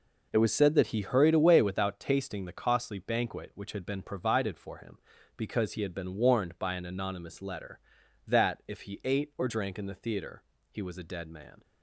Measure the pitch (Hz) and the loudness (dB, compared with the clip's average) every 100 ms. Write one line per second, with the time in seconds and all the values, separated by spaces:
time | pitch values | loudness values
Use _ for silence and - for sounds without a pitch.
0 | _ _ _ 110 113 - 147 156 120 117 | _ _ _ 2 4 6 6 6 2 0
1 | 95 127 156 156 165 165 104 98 101 - | 0 4 6 6 6 6 6 0 -2 -2
2 | - 139 - 101 90 - 123 120 - 101 | 0 0 0 -8 -8 -4 0 0 0 -8
3 | - 113 120 82 82 - 98 101 92 98 | -4 -4 -2 -6 -10 -10 -8 -6 -6 -8
4 | - 98 107 127 120 87 - 76 - 82 | -6 -4 0 0 0 -6 -12 -14 -16 -20
5 | _ - _ - 110 123 107 - 98 87 | _ -20 _ -8 -2 0 0 -2 -4 -4
6 | 92 95 123 120 90 - 92 90 90 92 | -6 2 4 4 0 -4 -4 -4 -6 -4
7 | 95 92 85 - 98 87 - - _ _ | -4 -6 -10 -10 -8 -8 -10 -18 _ _
8 | _ _ - 117 98 90 - - - 98 | _ _ 2 4 4 -2 -10 -12 -10 -8
9 | 131 139 147 - 127 113 98 95 98 95 | 0 0 0 -4 -2 0 -4 -4 -8 -6
10 | 117 104 78 - _ _ _ - 92 85 | -4 -4 -4 -14 _ _ _ -6 -6 -6
11 | 80 90 80 80 69 - _ _ | -8 -8 -8 -12 -16 -20 _ _